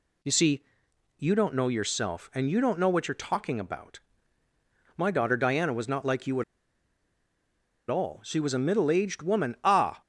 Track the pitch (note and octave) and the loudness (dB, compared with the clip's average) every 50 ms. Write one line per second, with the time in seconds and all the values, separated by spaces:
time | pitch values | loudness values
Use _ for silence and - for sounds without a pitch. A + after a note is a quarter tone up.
0 | _ _ _ _ _ C#3+ C#3 - E3+ D#3 C#3+ C3+ _ _ _ _ _ _ _ _ | _ _ _ _ _ -2 2 4 4 4 2 0 _ _ _ _ _ _ _ _
1 | _ _ _ _ C#3+ D#3 G#3 G#3+ G#3+ E3+ C#3 C3 B2+ B2+ B2 A2 G2+ - - - | _ _ _ _ 0 0 2 2 2 0 0 0 0 0 0 0 -2 -2 -2 -2
2 | A#2 F#2+ E2+ - - - - C3 C3+ C#3 E3+ A3+ C4+ B3 G3 E3 F#3 F#3+ F3+ E3+ | -2 -4 -4 -8 -12 -8 -4 -2 -2 0 0 2 2 0 0 2 0 2 2 0
3 | - - C3+ - - - F#3 G3+ - - C3+ A2 F#2+ F2 - - - - - - | 0 -2 -8 -8 -4 -4 -4 -4 -2 -4 -4 -4 -4 -6 -8 -10 -10 -20 -20 -20
4 | _ _ _ _ _ _ _ _ _ _ _ _ _ _ _ _ _ _ _ - | _ _ _ _ _ _ _ _ _ _ _ _ _ _ _ _ _ _ _ -2
5 | E3+ G3+ F#3 C#3 A#2 A2 B2 A#2+ C3 B2+ C3 D3+ F3 D#3+ B2 A#2 A#2 A#2 C3+ C#3 | -2 0 2 0 2 2 2 2 2 2 2 2 0 0 -2 -2 -4 -4 -6 -4
6 | B2+ C3 C3 B2+ - C3+ C3 B2+ A#2+ _ _ _ _ _ _ _ _ _ _ _ | 0 -2 -2 -2 -2 -4 -2 -2 -4 _ _ _ _ _ _ _ _ _ _ _
7 | _ _ _ _ _ _ _ _ _ _ _ _ _ _ _ _ _ - B2+ F3 | _ _ _ _ _ _ _ _ _ _ _ _ _ _ _ _ _ -4 -2 -2
8 | F3+ F2+ D2 - - - - D#3+ D3 C#3+ B2+ B2+ C3 D#3 G3+ A3+ E3 C#3+ D#3+ F3+ | -2 -4 -8 -12 -14 -4 -4 -2 0 0 0 0 2 2 2 2 4 4 2 2
9 | G#3 G3 - - D3+ E3+ G#3+ G#3+ D#3 A#2 - _ - F#3 G3+ F3+ B2 E2 D2 - | 0 -2 -6 -8 -2 -2 0 0 0 -2 -4 _ 2 4 4 4 4 0 -4 -10
10 | _ | _